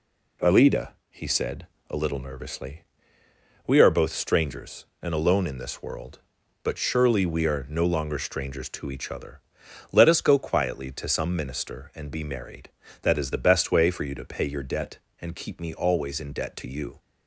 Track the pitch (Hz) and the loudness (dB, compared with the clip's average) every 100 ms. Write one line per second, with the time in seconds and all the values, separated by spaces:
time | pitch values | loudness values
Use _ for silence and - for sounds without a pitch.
0 | _ _ _ _ 87 101 135 64 58 _ | _ _ _ _ 4 6 6 4 -4 _
1 | _ - - - 62 71 78 _ _ 76 | _ -12 -6 -4 -4 -6 -12 _ _ -4
2 | 76 69 67 65 69 - 67 71 _ _ | -2 -2 -8 -10 -12 -10 -12 -12 _ _
3 | _ _ _ _ _ _ - 143 104 82 | _ _ _ _ _ _ 2 8 8 8
4 | 78 - - 87 76 60 53 - - _ | 0 -2 0 0 0 -6 -12 -16 -20 _
5 | 87 80 82 98 87 65 62 - 65 60 | -4 0 2 2 0 -6 -10 -10 -10 -10
6 | 62 - _ _ _ _ 80 - - 123 | -12 -16 _ _ _ _ -4 -2 -2 4
7 | 123 107 90 82 80 73 67 78 87 85 | 4 4 2 2 0 0 -2 0 2 2
8 | 76 76 - - 69 67 67 - 71 65 | -2 -4 -4 -6 -6 -8 -10 -8 -8 -8
9 | - 64 53 - _ _ - - - 104 | -8 -10 -12 -18 _ _ -20 -20 2 8
10 | 123 165 - 139 - 78 65 60 67 67 | 8 8 4 4 4 0 0 -4 -10 -8
11 | 73 - 82 87 69 67 - 64 69 - | -4 -2 0 -2 -4 -6 -8 -10 -14 -12
12 | 73 78 76 65 60 65 - _ - - | -8 -6 -6 -6 -10 -16 -20 _ -20 -2
13 | - 82 67 67 90 90 - 85 85 82 | 0 0 0 2 4 4 4 2 2 0
14 | 71 69 - - 76 71 69 78 73 - | -8 -8 -10 -4 -4 -4 -6 -6 -6 -12
15 | _ _ 85 82 - - 85 - 87 87 | _ _ -12 -10 -12 -10 -10 -2 0 0
16 | 71 69 71 67 65 - 62 69 65 - | -2 -8 -8 -8 -8 -10 -10 -8 -8 -12
17 | _ _ | _ _